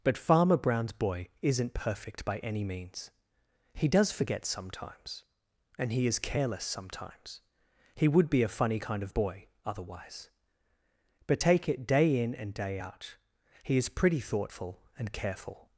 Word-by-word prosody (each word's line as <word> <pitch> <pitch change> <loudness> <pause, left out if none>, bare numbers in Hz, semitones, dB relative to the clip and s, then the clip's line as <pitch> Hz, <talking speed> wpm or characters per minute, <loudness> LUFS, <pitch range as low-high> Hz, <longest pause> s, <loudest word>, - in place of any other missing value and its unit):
But 130 - +3
Farmer 175 +2 +6
Brown's 115 -4 0
boy 90 -4 -3 0.2
isn't 125 -4 +1
perfect 110 0 -6
by 105 +1 -3
any 105 -3 -4
means. 90 -1 -8 0.6
He 155 - +1
does 195 +6 +5
forget - - -3
sometimes, 95 0 -7 0.5
and 125 -3 -2
he 125 +1 +2
is 115 -2 +2
careless 135 -3 -2
sometimes. 95 -1 -8 0.5
He 155 - +3
would 160 +1 +6
be 140 -5 +4
a 115 - +3
funny 110 +2 0
kind 105 -1 -5
of 100 +3 -10
boy 100 -2 -2 0.2
otherwise. 90 -4 -10 1.0
But - - +2
take 175 0 +4
it 130 -4 -2
day 140 -2 +5
in 120 +1 -2
and 105 -4 -8
day 100 -2 -5
out, 95 -1 -11 0.4
he 135 - +1
is 125 - +2
pretty 180 -6 +2
thoughtful 95 -3 -6 0.2
and 110 -4 -6
careful. 100 -2 -8
115 Hz, 155 wpm, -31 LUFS, 100-135 Hz, 1.0 s, Farmer